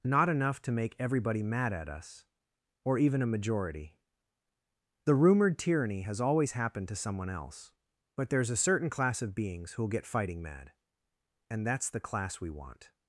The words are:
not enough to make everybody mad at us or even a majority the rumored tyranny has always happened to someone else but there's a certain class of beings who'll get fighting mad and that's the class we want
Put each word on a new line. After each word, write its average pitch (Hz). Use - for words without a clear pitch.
not 143
enough 139
to 131
make 113
everybody 117
mad 113
at 80
us -
or 131
even 135
a 123
majority 101
the 151
rumored 190
tyranny 113
has 101
always 143
happened 113
to 107
someone 95
else 78
but 135
there's 127
a 117
certain 180
class 127
of 104
beings 90
who'll 113
get 107
fighting 90
mad 71
and 110
that's 127
the 113
class 95
we 85
want 73